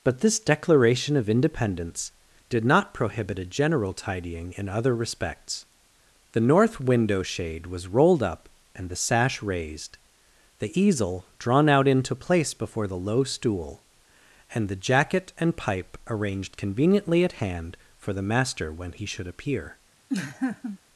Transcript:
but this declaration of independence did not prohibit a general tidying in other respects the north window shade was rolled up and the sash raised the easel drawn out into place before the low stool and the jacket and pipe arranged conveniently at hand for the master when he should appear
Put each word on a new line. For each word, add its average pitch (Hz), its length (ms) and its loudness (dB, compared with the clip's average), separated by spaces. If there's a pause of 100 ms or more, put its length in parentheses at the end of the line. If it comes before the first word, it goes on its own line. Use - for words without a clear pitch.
but 127 180 0
this 220 180 4
declaration 147 760 4
of 113 140 2
independence 107 800 0 (380)
did 113 160 0
not 165 280 4
prohibit 101 460 -4
a 92 60 -6
general 123 480 0
tidying 87 640 -8
in 101 100 -6
other 117 280 0
respects - 720 -8 (680)
the 117 80 2
north 180 380 4
window 117 420 2
shade 82 460 -8
was 90 200 -8
rolled 139 360 4
up 85 260 -6 (260)
and 90 140 -8
the 87 60 -8
sash 123 480 0
raised 82 560 -6 (580)
the 107 220 -6
easel 113 460 2 (120)
drawn 139 300 4
out 139 180 6
into 135 300 2
place 175 380 0
before 107 340 -6
the 92 80 -6
low 104 280 0
stool 92 600 -4 (720)
and 107 160 -2
the 98 60 -4
jacket 139 600 0
and 165 220 0
pipe - 400 -4 (100)
arranged 101 480 -4
conveniently 165 680 2
at 180 120 -2
hand 87 420 -6 (220)
for - 160 -6
the 98 80 -4
master 104 500 -2
when 85 200 -10
he 107 120 -12
should 92 240 -10
appear 87 520 -8 (1160)